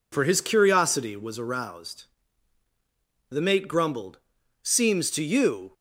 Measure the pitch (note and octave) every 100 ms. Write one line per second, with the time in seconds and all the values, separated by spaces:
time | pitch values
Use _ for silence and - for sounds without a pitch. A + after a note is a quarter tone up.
0 | _ D3 C#3 F#3+ - A3 G3+ F#3+ E3 C#3+
1 | A2+ G2+ A2 A2 A#2 B2+ A2+ E2+ E2 -
2 | - _ _ _ _ _ _ _ _ _
3 | _ _ _ C#3 F3+ G3 - D#3+ D#3+ A#2+
4 | F#2+ - _ _ _ _ - - A#3 F#3+
5 | - - D3+ B3 A3+ G#2 F#2+ _